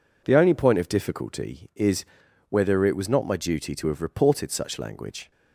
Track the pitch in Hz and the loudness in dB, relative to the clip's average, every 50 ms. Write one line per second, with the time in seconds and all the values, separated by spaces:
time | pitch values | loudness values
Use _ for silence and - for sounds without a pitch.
0 | _ _ _ _ _ - 127 147 175 185 160 - - 127 113 87 87 _ - 101 | _ _ _ _ _ 4 6 6 6 6 4 4 4 4 4 4 0 _ -2 -2
1 | - - - - 58 55 - - - 53 65 73 - - _ - 107 101 95 90 | -2 -2 -6 -6 -8 -8 -8 -8 -8 -8 -10 -14 -20 -20 _ 0 0 2 2 0
2 | - _ _ _ _ _ _ _ _ _ - 104 98 95 98 95 98 101 73 90 | -6 _ _ _ _ _ _ _ _ _ 0 0 2 2 2 2 2 2 0 0
3 | 95 95 127 135 - 92 98 85 - 90 82 76 - - 73 - - 78 73 73 | -2 0 0 0 0 -2 -6 -4 -2 -2 -2 -2 -4 -8 -8 -4 -4 -4 -4 -4
4 | 82 80 _ - - 143 143 - - - - - - - - - 62 55 52 - | -6 -8 _ 2 2 2 2 0 -4 -8 -6 -8 -8 -8 -8 -10 -10 -12 -10 -12
5 | 53 50 - - - _ _ _ _ _ | -14 -12 -12 -16 -18 _ _ _ _ _